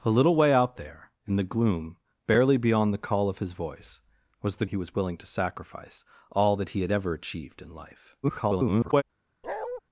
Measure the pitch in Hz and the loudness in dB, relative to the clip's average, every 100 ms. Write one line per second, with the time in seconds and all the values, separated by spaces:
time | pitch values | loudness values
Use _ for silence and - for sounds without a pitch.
0 | 113 113 151 156 147 131 123 - 73 - | 4 4 4 4 6 4 2 -2 -14 -16
1 | - _ - 98 92 113 117 85 80 87 | -20 _ -4 -2 0 0 2 0 -4 -14
2 | _ _ - 110 131 135 117 110 107 101 | _ _ 2 4 4 2 2 2 2 -2
3 | - 101 101 92 90 87 82 - - - | -2 0 0 -2 -8 -6 -10 -10 -20 -20
4 | _ _ _ _ 104 - 104 101 90 - | _ _ _ _ -6 -4 -4 -4 -4 -2
5 | 92 85 - - 90 - 85 - - - | -2 -4 -8 -4 -4 -4 -16 -16 -18 -20
6 | _ - _ 101 104 101 98 101 90 101 | _ -20 _ 2 2 2 -2 -2 0 0
7 | 95 80 - 85 69 - 71 80 78 - | -2 -6 -6 -10 -12 -16 -18 -18 -18 -20
8 | - _ 143 - 104 95 87 104 - 143 | -20 _ -4 -2 -2 0 2 2 2 0
9 | - _ _ _ - 440 480 494 _ | 0 _ _ _ -12 -10 -8 -10 _